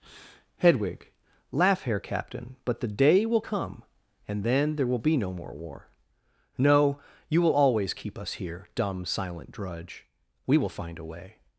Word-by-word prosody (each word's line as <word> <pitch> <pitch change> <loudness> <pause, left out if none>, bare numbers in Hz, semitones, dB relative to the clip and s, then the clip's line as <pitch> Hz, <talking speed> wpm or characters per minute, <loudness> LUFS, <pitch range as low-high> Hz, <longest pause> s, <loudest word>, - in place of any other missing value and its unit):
Hedwig: 125 - +2 0.4
Laugh, 185 +5 +3
Herr 110 -5 -1
Captain, 125 +5 -7
but 120 -2 -2
the 120 - -2
day 145 - +5
will 225 -1 +2
come; 210 -3 -5 0.4
and 105 -1 -4
then 140 +6 +2
there 140 -4 0
will 125 0 0
be 155 +7 +2
no 95 -7 -2
more 85 -2 -9
war. 80 +2 -12 0.7
No, 145 +1 +5 0.3
you 165 +2 +4
will 170 - +4
always 120 -10 +3
keep - - -10
us - - -5
here, 90 +1 -8
dumb, 95 -5 -2
silent 90 -1 -4
drudge. 90 -4 -10 0.4
We - - +5
will - - 0
find 85 0 -9
a 85 - -10
way. 85 +6 -13
120 Hz, 165 wpm, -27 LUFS, 90-145 Hz, 0.7 s, day